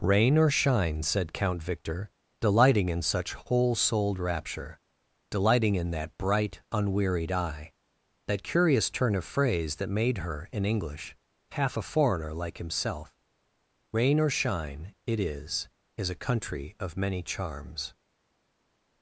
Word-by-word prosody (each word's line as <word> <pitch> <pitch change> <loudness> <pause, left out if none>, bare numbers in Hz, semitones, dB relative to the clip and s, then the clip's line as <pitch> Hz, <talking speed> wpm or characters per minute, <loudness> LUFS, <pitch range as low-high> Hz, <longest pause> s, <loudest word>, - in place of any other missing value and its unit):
"Rain 105 - +5
or 160 0 +7
shine," 100 - +2
said 80 +2 0
Count 90 -3 -1
Victor, 90 +3 -5 0.3
delighting 110 -2 +6
in 85 0 -2
such - - 0
whole 125 -1 +1
souled 105 -3 +2
rapture, 90 -3 -5 0.5
delighting 110 +1 +3
in 85 -2 -2
that 80 0 -6
bright, 105 +2 0
unwearied 95 -5 0
eye, 80 -4 -3 0.5
that 100 -1 -1
curious 170 - +4
turn 125 -5 +1
of 95 -3 -1
phrase 85 - 0
that - - -4
made 110 +4 +1
her 85 0 -6
in 105 -5 -2
English 100 -9 -3 0.4
half - - -1
a - - -1
foreigner 105 - +1
like 85 +1 -6
himself 85 -1 -4 0.7
"Rain 130 +7 +4
or 155 -1 +3
shine, 85 - -2
it 115 -3 -1
is 75 -1 -3 0.3
is 95 - -1
a 90 -1 -7
country 105 - -3
of 90 -5 -6
many 95 -1 -2
charms." 75 -4 -6
95 Hz, 140 wpm, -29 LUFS, 85-110 Hz, 0.7 s, or